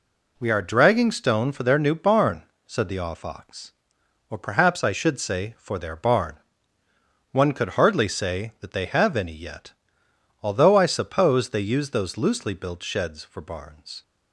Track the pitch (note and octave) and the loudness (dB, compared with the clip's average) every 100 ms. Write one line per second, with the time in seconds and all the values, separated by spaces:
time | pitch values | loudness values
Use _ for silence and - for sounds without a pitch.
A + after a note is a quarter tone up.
0 | _ _ _ _ A#2 G#2 G2 A2+ D#3+ A3 | _ _ _ _ 0 0 0 6 6 6
1 | A#3 - - A2 B2+ - B2 C#3+ D3 D#3+ | 0 0 0 2 0 -2 2 2 2 2
2 | G3 A3 C3+ E2 _ _ _ - F#2 F#2+ | 2 4 2 -2 _ _ _ -4 -4 -4
3 | E2+ E2 E2+ - - - - _ _ _ | -6 -8 -12 -14 -18 -20 -20 _ _ _
4 | _ _ _ A2 - G#2 F3+ F3 A2+ G2 | _ _ _ -10 -2 2 2 2 -2 0
5 | E3 C#3 - F#2 G#2 - - G2 E2 D#2+ | -2 -2 -6 -4 -6 -12 -8 -8 -8 -4
6 | A#2+ A2+ D#2 D#2 _ _ _ _ _ _ | 2 2 0 -10 _ _ _ _ _ _
7 | _ _ _ C3+ C#3+ C3+ A#2+ - F3+ G3+ | _ _ _ 2 2 2 -4 2 2 4
8 | G2+ - F#2+ F2+ A2 _ F#2+ G2 F#2 D3 | -2 -2 -4 -4 -6 _ -8 -6 -2 0
9 | G#3+ B2 F2 D#2 E2 D2 - _ _ _ | 0 0 -4 -8 -14 -14 -18 _ _ _
10 | _ _ _ _ G#2 G2+ E3+ G#3 F3+ - | _ _ _ _ -6 4 6 6 2 -2
11 | G2+ - F3 B2+ A2+ G#2+ G2+ C3 C#3 A#2+ | -4 2 4 2 0 -4 -2 -2 -2 -4
12 | F#2 - D#3+ A#3+ A2 F2+ F2+ F2 - - | -4 -2 -2 -2 -6 -6 -8 -8 -6 -4
13 | E2+ D2+ - - D#2 D#2+ D2+ D2+ - - | -4 -8 -16 -16 -12 -14 -14 -20 -20 -20
14 | _ _ _ | _ _ _